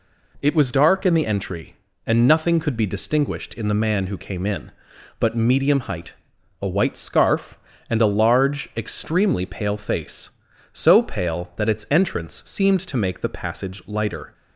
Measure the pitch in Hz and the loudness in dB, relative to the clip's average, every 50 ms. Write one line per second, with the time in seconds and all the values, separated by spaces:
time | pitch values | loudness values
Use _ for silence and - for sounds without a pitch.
0 | _ _ _ _ _ _ _ - - 143 147 160 143 127 - 135 143 160 190 185 | _ _ _ _ _ _ _ -2 -2 0 2 2 2 2 2 2 2 2 2 2
1 | - 185 165 165 - - 107 101 - - 92 85 80 - - _ _ _ _ _ | 2 2 2 2 2 0 -2 -2 -2 -4 -8 -10 -10 -14 -20 _ _ _ _ _
2 | _ - 113 117 117 127 156 160 - 175 170 165 - 147 123 110 110 92 104 92 | _ 0 2 4 6 6 4 4 4 0 0 2 0 0 0 0 -2 0 0 -2
3 | - - 156 151 143 - 82 80 - - - 117 107 104 104 107 110 107 107 98 | 0 0 0 0 0 -2 -4 -8 -8 -12 -8 -4 -2 0 0 0 2 0 0 0
4 | 95 90 98 87 - - 98 87 92 104 101 78 - - - _ _ _ - - | -2 -4 -6 -8 -6 -6 -4 -2 -2 -2 -2 -4 -6 -12 -20 _ _ _ -20 -20
5 | - - _ _ - 113 113 117 113 120 131 135 139 139 143 139 - - 90 82 | -20 -20 _ _ -2 0 0 2 2 2 2 2 2 2 0 0 0 -4 -8 -8
6 | 85 - - _ _ _ _ _ _ _ _ _ - 98 90 98 110 143 - - | -8 -14 -20 _ _ _ _ _ _ _ _ _ -6 -2 0 0 0 0 0 -2
7 | - - - 160 131 95 135 160 - - - _ _ _ - _ _ - 117 110 | -2 0 2 2 4 4 2 0 -4 -14 -18 _ _ _ -20 _ _ -4 0 2
8 | 113 104 101 104 110 113 120 127 135 139 143 139 - - _ 120 - - - - | 2 2 4 4 4 4 4 4 2 0 0 -4 -10 -8 _ -8 -4 -4 -4 -4
9 | - - 156 180 208 202 127 90 92 - - - 104 104 104 104 - - 110 85 | -4 -2 0 2 2 2 2 0 -2 -6 -6 -4 -2 -2 -2 -4 -2 -4 -4 -4
10 | 76 - - - - - _ _ _ _ _ _ _ _ _ - - 160 185 233 | -4 -6 -8 -10 -10 -12 _ _ _ _ _ _ _ _ _ 2 4 6 6 6
11 | 240 - - 107 90 85 82 87 87 - - - 104 110 107 - - - 139 175 | 4 0 -2 -2 0 -2 -2 -4 -6 -8 -6 -2 -2 0 0 -2 -2 0 2 2
12 | 190 - - 87 82 82 - - - - - - 190 196 190 185 - - - 123 | 2 2 -2 -6 -4 -4 -6 -6 -4 -4 0 2 2 2 2 0 -2 -2 -2 -2
13 | 101 92 92 - - - - - - 85 85 - - 92 92 - - - 104 107 | -2 -2 -2 -4 -6 -6 -6 -6 -6 -6 -6 -4 -6 -6 -8 -10 -10 -6 -4 -2
14 | 107 107 - 76 73 - _ _ _ _ _ | -2 -2 -4 -6 -12 -14 _ _ _ _ _